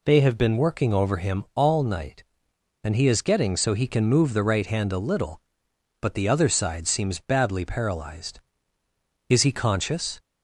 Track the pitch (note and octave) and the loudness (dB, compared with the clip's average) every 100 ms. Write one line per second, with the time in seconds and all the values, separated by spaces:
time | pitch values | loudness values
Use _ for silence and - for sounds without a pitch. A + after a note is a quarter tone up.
0 | - D3 C3+ A#2 A#2 A2+ D#3+ - B2+ G2+ | 4 4 4 2 0 2 0 0 0 2
1 | G2 F#2+ G2 F#2+ - - D3 D#3+ B2+ F2+ | 2 0 -2 -4 -6 0 2 2 -2 -4
2 | C2+ - _ _ _ _ _ _ G#2+ G#2+ | -8 -16 _ _ _ _ _ _ -2 2
3 | C3+ A2+ - G#3 G#2+ F2+ - G#2 B2+ A#2+ | 2 2 0 0 0 0 -2 -2 -2 0
4 | A2 C#3+ D#3 G#2+ G#2 A2 G2 A2 G#2 F#2 | 2 4 2 0 0 0 -2 -4 -2 -4
5 | A2+ G3+ D#2+ - _ _ _ _ _ _ | -4 -4 -4 -8 _ _ _ _ _ _
6 | A2 - G2 D3 C#3+ - F2+ E2 E2+ - | -6 -2 0 2 2 0 -4 -4 -4 -2
7 | G2 F2+ - C3 A#2+ F#2+ F2 - A2 E2+ | -2 -4 -2 0 0 -2 -4 -4 -4 -4
8 | D2+ D#2 - - _ _ _ _ _ _ | -10 -14 -16 -16 _ _ _ _ _ _
9 | _ _ _ B2 C#3 - A#2 G2 - E3 | _ _ _ 2 2 0 0 0 -2 -6
10 | - - _ _ | -6 -10 _ _